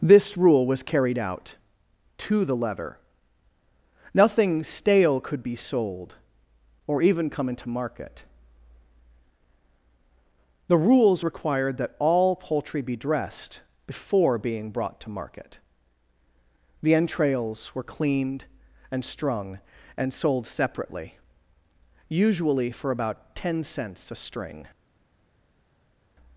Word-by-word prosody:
This 205 Hz, +1 st, +9 dB
rule 165 Hz, -8 st, +7 dB
was 135 Hz, 0 st, 0 dB
carried 130 Hz, -3 st, +1 dB
out 95 Hz, -6 st, -7 dB, 0.6 s
to 210 Hz, -1 st, +1 dB
the 135 Hz, -8 st, -1 dB
letter. 115 Hz, -4 st, -5 dB, 1.2 s
Nothing 200 Hz, -5 st, +5 dB
stale 170 Hz, -7 st, +4 dB
could 140 Hz, -1 st, -7 dB
be 120 Hz, -, -5 dB
sold, 105 Hz, -8 st, -6 dB, 0.7 s
or 145 Hz, 0 st, 0 dB
even 170 Hz, -4 st, +4 dB
come 140 Hz, -2 st, -4 dB
into 125 Hz, 0 st, -7 dB
market. 120 Hz, 0 st, -8 dB, 2.5 s
The 175 Hz, -, +7 dB
rules 205 Hz, 0 st, +6 dB
required 135 Hz, -5 st, -2 dB
that -, -, -5 dB
all 180 Hz, +4 st, +4 dB
poultry 155 Hz, -4 st, -3 dB
be 125 Hz, -1 st, -5 dB
dressed 140 Hz, +6 st, -4 dB, 0.3 s
before 165 Hz, -, +1 dB
being 110 Hz, -1 st, -5 dB
brought 115 Hz, +2 st, -5 dB
to 115 Hz, -, -15 dB
market. 105 Hz, -2 st, -12 dB, 1.2 s
The 155 Hz, +1 st, +5 dB
entrails 135 Hz, -9 st, -1 dB
were 130 Hz, -, -5 dB
cleaned 135 Hz, -2 st, -2 dB, 0.5 s
and 130 Hz, 0 st, -3 dB
strung 105 Hz, -9 st, -5 dB, 0.4 s
and 130 Hz, 0 st, -2 dB
sold 130 Hz, -7 st, -1 dB
separately -, -, -5 dB, 1.0 s
usually 160 Hz, -, +2 dB
for 135 Hz, +3 st, -7 dB
about 115 Hz, -4 st, -5 dB
ten 165 Hz, -3 st, -3 dB
cents 125 Hz, -, -6 dB
a -, -, -8 dB
string. 75 Hz, 0 st, -9 dB
135 Hz, 105 wpm, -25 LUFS, 120-170 Hz, 2.5 s, This